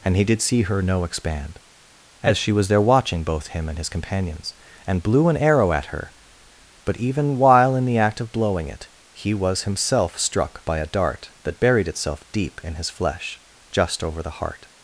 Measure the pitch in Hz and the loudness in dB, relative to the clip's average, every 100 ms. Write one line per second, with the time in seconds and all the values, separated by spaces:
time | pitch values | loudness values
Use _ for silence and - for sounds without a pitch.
0 | 95 92 101 113 - 120 95 98 92 92 | 2 2 4 2 2 0 0 0 0 0
1 | 87 - 82 78 73 - - - - - | -2 -4 -4 -6 -8 -14 -20 -20 -20 -20
2 | - - 98 95 - 104 98 104 104 131 | -20 -4 0 0 2 2 4 4 6 4
3 | - 87 80 80 - 85 80 76 82 85 | 2 -4 -2 -4 -4 -6 -6 -6 -6 -6
4 | - 98 90 78 - - - - - 92 | -4 -4 -4 -6 -14 -16 -20 -14 -4 -2
5 | 101 127 170 151 147 151 95 76 - - | 2 4 4 2 4 4 4 2 -2 -10
6 | - - - - - - - - - 95 | -12 -18 -20 -20 -20 -20 -20 -10 -6 -4
7 | 123 139 147 131 135 127 127 131 127 117 | -2 0 0 4 6 8 6 2 0 2
8 | 107 - 117 113 110 90 73 69 - - | 2 0 -6 -2 -2 -2 -6 -12 -20 -20
9 | - - 101 104 92 92 - 98 - 127 | -20 -8 -4 0 0 -2 -4 -4 0 2
10 | 87 - - 101 71 - - 80 76 101 | 0 -2 -4 -2 -4 -6 -4 -4 -2 0
11 | 82 62 - - 76 78 123 120 85 - | -2 -2 -14 -8 -8 0 2 4 0 -4
12 | - 73 - 107 85 - 82 80 78 - | -6 -6 -6 -4 -4 -6 -10 -8 -10 -4
13 | 87 71 - - - - - - 87 - | -4 -4 -12 -14 -20 -20 -6 -2 -2 -2
14 | 82 80 80 - 80 - - - | -6 -6 -10 -8 -8 -8 -20 -20